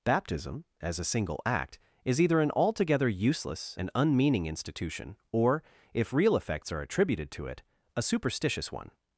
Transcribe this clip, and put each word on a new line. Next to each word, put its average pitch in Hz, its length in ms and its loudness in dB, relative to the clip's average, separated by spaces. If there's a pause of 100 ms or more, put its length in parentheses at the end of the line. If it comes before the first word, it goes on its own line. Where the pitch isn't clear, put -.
Baptism, 131 600 -2 (160)
as 82 160 -2
a 87 60 -4
single 92 420 -2
act, 98 320 -2 (260)
is 127 160 0
either 165 200 4
an 151 120 4
altogether 151 560 2
useless 98 720 -2
and 92 180 -4
unmeaning 135 500 4
institution, 80 720 -8 (160)
or, 120 280 4 (320)
if 113 200 -2
real 175 240 4
effects - 340 -4
are 78 100 -4
attributed 80 500 -2
to 69 160 -8
it, - 160 -10 (340)
a 120 60 -2
superstitious - 680 -2
one. - 200 -10 (260)